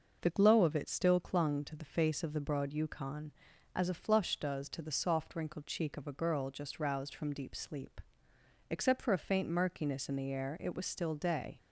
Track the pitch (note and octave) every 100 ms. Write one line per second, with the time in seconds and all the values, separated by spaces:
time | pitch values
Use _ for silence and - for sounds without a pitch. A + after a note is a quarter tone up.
0 | _ _ F#3 - G#3 A3+ E3+ D3+ - -
1 | F3+ F3+ - F3+ D#3 D3 D3 D3+ D3 -
2 | D#3+ D3+ D#3 D3+ C#3+ C#3+ C#3+ D3+ D#3 -
3 | C3+ D3 D3+ - - - _ - F3+ F3+
4 | - G#3+ F3+ - D3 C#3 C#3 - D3+ -
5 | - D#3+ - E3 D#3 - - - D#3 -
6 | C#3+ C3+ E3+ D3+ C3+ - D3 - D3 C#3
7 | C#3+ - D3+ D3 C3+ - - D3 - -
8 | - _ _ _ _ _ _ E3 - B3+
9 | - F#3 - F#3+ C3+ E3+ F3+ - D3 C#3
10 | - C#3 C3+ C3+ C3+ E3 - - - -
11 | E3 D3+ F3 D3+ - - _